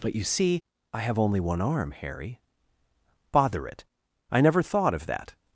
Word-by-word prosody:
"But 110 -1 -3
you 110 - -3
see 175 - +2 0.3
I 110 - -4
have 115 0 -1
only 105 -2 +2
one 85 0 -2
arm, 110 - -1
Harry." 115 +9 -11 0.9
"Bother - - +3
it! - - -15 0.5
I 120 - +4
never 160 +4 +6
thought 200 +4 +1
of - - -9
that. - - -7
115 Hz, 175 wpm, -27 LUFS, 105-160 Hz, 0.9 s, never